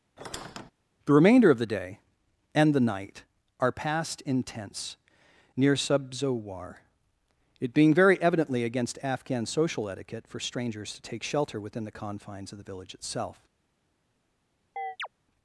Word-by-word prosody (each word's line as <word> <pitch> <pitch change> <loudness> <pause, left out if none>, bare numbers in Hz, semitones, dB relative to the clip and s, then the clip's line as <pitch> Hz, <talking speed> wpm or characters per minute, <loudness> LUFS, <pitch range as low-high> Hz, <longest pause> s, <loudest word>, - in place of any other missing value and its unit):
The 145 - +4
remainder 200 - +9
of - - +6
the 120 - -2
day, 100 -2 -7 0.6
and 150 -1 +5
the - - +4
night, 100 -5 -3 0.4
are 125 -1 +2
passed 155 +4 -4
in 130 -3 -2
tents 110 -4 -10 0.6
near 140 +2 +4
Subzowar, 130 - -3 0.8
it 130 -2 -6
being 155 +1 +7
very 185 +2 +6
evidently 155 -8 +1
against 120 0 -4
Afghan 130 -4 -5
social 155 -10 -2
etiquette 115 +4 -13
for - - -13
strangers 110 -4 -7
to 140 - -17
take 115 -2 -12
shelter 145 -7 -3
within 105 +2 -10
the 105 - -13
confines 100 -2 -13
of 105 - -16
the - - -17
village 95 -1 -15
itself. - - -8
125 Hz, 130 wpm, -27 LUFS, 105-145 Hz, 0.8 s, remainder